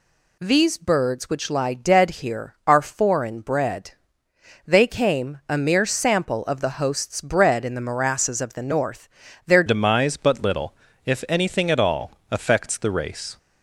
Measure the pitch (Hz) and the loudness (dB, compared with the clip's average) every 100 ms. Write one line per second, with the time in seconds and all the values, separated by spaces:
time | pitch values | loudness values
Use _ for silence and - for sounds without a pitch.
0 | _ _ _ _ 185 277 320 - - 156 | _ _ _ _ 0 2 2 0 0 2
1 | 127 127 - 151 - 143 127 127 143 185 | 2 -2 -6 -6 -2 -2 -2 -4 4 4
2 | 180 - 123 113 110 _ - 147 143 - | 4 0 -8 -8 -10 _ 4 4 4 -2
3 | 208 170 117 113 110 135 131 98 - _ | 0 2 -2 -8 -4 -2 -2 -4 -12 _
4 | _ _ _ _ - - - 180 240 - | _ _ _ _ -20 -20 2 4 4 2
5 | 226 139 127 143 - 147 143 180 214 - | 0 0 -4 -12 -4 -2 2 0 0 -2
6 | 254 202 160 113 - 135 131 131 139 143 | 0 0 -2 -6 -4 -4 -4 -2 -4 -4
7 | - - 143 165 190 117 123 123 123 120 | -8 -12 -4 2 4 4 -2 -6 -6 -2
8 | 131 131 - 120 123 123 127 156 120 - | -2 0 -4 -4 -8 -8 -2 -2 -2 -8
9 | _ _ - - - 180 143 107 107 113 | _ _ -20 -20 4 4 4 2 4 2
10 | 139 - 143 120 101 78 71 _ _ _ | 0 0 0 2 -2 -2 -6 _ _ _
11 | - 131 - 170 185 - 175 147 95 73 | -6 -4 -2 -2 0 -2 0 2 2 0
12 | 60 _ _ 110 - 113 - - 110 90 | -6 _ _ -6 0 0 0 -6 -4 -4
13 | 73 - - - _ _ | -6 -10 -16 -18 _ _